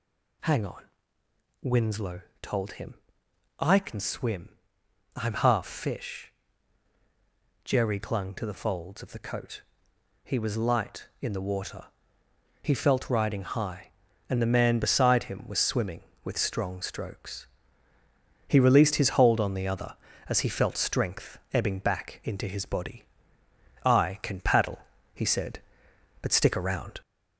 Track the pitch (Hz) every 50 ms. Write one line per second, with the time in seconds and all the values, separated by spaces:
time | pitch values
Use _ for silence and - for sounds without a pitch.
0 | _ _ _ _ _ _ _ _ - 160 156 120 101 92 - - - _ _ _
1 | _ _ _ _ _ _ _ _ _ _ _ _ - 131 120 120 113 110 104 104
2 | 104 92 87 90 - _ _ _ - - - 98 95 95 - - 95 - - _
3 | _ _ _ _ _ _ _ _ _ _ _ - 139 147 185 202 202 - - 104
4 | - - - - - 117 104 87 85 - - _ _ _ _ _ _ _ _ _
5 | _ _ _ - 113 117 104 - - 127 113 95 - - - - - - 113 -
6 | - - - - - - _ _ _ _ _ _ _ _ _ _ _ _ _ _
7 | _ _ _ _ _ _ _ _ _ _ _ _ _ - - 123 117 107 104 101
8 | - - 117 104 95 95 92 - - 107 98 - - 110 98 87 85 92 98 -
9 | - - - - - - - - - - - - - _ _ _ _ _ _ _
10 | _ _ _ _ _ - 139 120 107 110 101 110 113 120 120 117 101 - - -
11 | - - _ _ - 120 101 95 95 98 101 98 95 - - 95 - - _ _
12 | _ _ _ _ _ _ _ _ _ _ _ _ - - 139 - - 143 135 127
13 | - - 127 113 110 107 104 98 92 - - 120 104 95 87 90 - - _ _
14 | _ _ _ _ _ _ 131 120 117 117 120 120 120 120 120 117 110 - - -
15 | 131 123 123 120 - - 98 98 - 104 104 - - - - 123 110 95 82 -
16 | - _ _ _ _ - - - - - - - 101 90 92 90 - - - -
17 | 95 90 - _ - - - - - _ _ _ _ _ _ _ _ _ _ _
18 | _ _ _ _ _ _ _ _ _ - - 139 127 127 131 143 151 147 - -
19 | 139 - - - 131 120 113 110 104 98 95 95 95 95 95 - - - - _
20 | _ - - - - - 113 - - 117 - - - 92 - - - - - 135
21 | 110 90 95 - - - - - _ _ - 123 107 107 95 95 - - 95 -
22 | - - - - _ - 104 95 - 95 95 101 - - - 92 90 - - -
23 | - _ _ _ _ _ _ _ _ _ _ _ _ - _ - - 127 123 107
24 | 85 87 95 - - - 98 92 - - - 120 98 - - - - _ _ _
25 | _ _ _ - 110 - - 117 87 - - - - _ _ _ _ - _ _
26 | _ _ _ - - - - - - 107 - 101 87 95 95 82 - 110 - -
27 | _ _ _ _ _ _ _